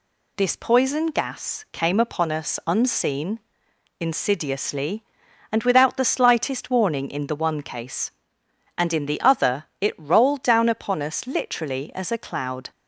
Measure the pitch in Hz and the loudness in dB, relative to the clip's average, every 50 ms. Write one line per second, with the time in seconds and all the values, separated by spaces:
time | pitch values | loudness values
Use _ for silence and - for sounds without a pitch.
0 | _ _ _ _ _ _ _ - 196 180 - _ - - 233 247 262 262 277 311 | _ _ _ _ _ _ _ 0 0 0 0 _ 0 4 4 4 4 2 0 0
1 | 320 320 302 - 131 123 139 - - - - - - _ - - 165 170 180 214 | 0 0 0 -2 -4 -4 -8 -10 -10 -10 -10 -10 -14 _ -4 -2 0 2 4 2
2 | 233 - - - 170 156 156 156 160 - - - _ 160 180 220 247 240 - - | 2 0 0 -2 0 0 0 -2 -4 -4 -8 -4 _ 0 2 2 2 2 0 -2
3 | - 156 135 139 151 185 220 220 _ _ _ _ _ _ _ _ _ _ _ _ | -2 -2 -2 -2 -4 -4 -6 -6 _ _ _ _ _ _ _ _ _ _ _ _
4 | 170 165 160 - - - 202 160 165 139 135 135 - - - 139 139 156 202 220 | -4 -4 -4 -2 0 -2 -2 0 0 -4 -2 -4 -4 -6 -4 -4 -2 -2 -4 -6
5 | _ _ _ _ _ _ _ _ - _ - 220 - 247 240 254 262 262 - - | _ _ _ _ _ _ _ _ -8 _ -2 2 2 4 6 6 6 4 2 0
6 | 262 - - - 254 240 240 233 - - 269 - - - 254 240 220 175 151 135 | -2 -2 2 4 4 4 4 2 0 -4 -6 -8 -4 0 2 2 2 2 0 -2
7 | 135 - - 147 143 139 151 147 160 160 156 151 143 - - 120 120 131 - - | -4 -4 -4 -4 -2 -2 -2 -2 -2 -2 -2 -4 -6 -8 -10 -10 -8 -8 -8 -8
8 | - - _ _ _ _ _ _ _ _ _ _ _ _ _ - 147 170 170 156 | -8 -10 _ _ _ _ _ _ _ _ _ _ _ _ _ -2 -2 0 0 0
9 | 147 143 151 - - 254 262 - - 127 127 147 - _ _ _ 190 214 - - | 0 -2 -2 2 4 4 4 4 2 0 0 -2 -8 _ _ _ -2 -2 -2 -4
10 | 156 143 165 214 247 277 285 262 - 254 233 226 226 233 220 _ - - 190 160 | -2 2 4 4 4 4 0 -2 2 2 4 4 4 2 0 _ -2 -4 -2 -2
11 | 143 156 - - - 247 285 339 - _ - - 165 143 131 131 143 - - - | -2 -4 -4 -6 -8 -4 -4 -4 -4 _ -6 -6 -4 -4 -4 -4 -6 -6 -8 -8
12 | 185 - 233 226 - - - 151 131 127 127 127 127 - _ _ _ | -4 -4 -4 -6 -6 -8 -6 -4 -4 -4 -6 -8 -10 -14 _ _ _